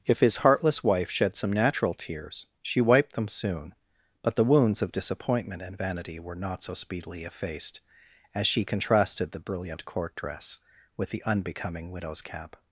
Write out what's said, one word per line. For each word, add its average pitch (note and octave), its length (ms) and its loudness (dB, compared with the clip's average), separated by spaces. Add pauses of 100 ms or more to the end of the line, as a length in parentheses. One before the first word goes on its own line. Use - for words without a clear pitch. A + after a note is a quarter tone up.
If A#2+ 140 4
his A#2 180 6
heartless C#3 460 4
wife F#2 280 2
shed - 240 0
some G2+ 180 0
natural G#2+ 400 2
tears, - 540 -8 (140)
she - 200 0
wiped B2 320 4
them A2 140 -2
soon; F2 480 -4 (480)
but - 120 0
the A2+ 80 4
wounds A#2+ 380 4
of F#2 100 0
disappointment G2 720 -2
and F#2 160 -12
vanity F2 440 -6
were F2 160 -10
not F#2 280 -6
so F#2 100 -6
speedily E2+ 500 -6
effaced, - 580 -6 (520)
as G#2 140 0
she - 180 2
contrasted G2 680 2
the E2 80 -10
brilliant F2 460 -8
court F2 280 -6
dress - 460 -4 (360)
with G2 140 -4
the A2 140 -8
unbecoming F2+ 680 -4
widow's E2+ 320 -6
cap. - 360 -14 (140)